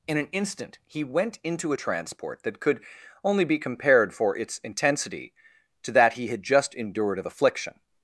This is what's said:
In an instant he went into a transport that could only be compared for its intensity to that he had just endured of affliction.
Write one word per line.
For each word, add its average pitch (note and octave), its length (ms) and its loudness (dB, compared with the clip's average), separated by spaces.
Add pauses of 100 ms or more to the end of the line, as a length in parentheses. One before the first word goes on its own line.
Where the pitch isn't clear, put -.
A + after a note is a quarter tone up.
In D3+ 100 -2
an D3 100 -2
instant G3 600 -6
he D#3 160 -8
went E3+ 400 -2
into E3+ 300 -2
a C#3 40 2
transport E2 680 -6
that G#2+ 180 -6
could - 220 2 (420)
only G3 180 2
be D3+ 160 0
compared B2 540 4
for - 240 0
its - 220 -6
intensity A2 720 -4 (500)
to - 80 -8
that A#2 220 6
he B2 160 -8
had G#2+ 160 -6
just C#3 320 2
endured G#2 420 -4
of F#2+ 100 -8
affliction. - 560 -2 (220)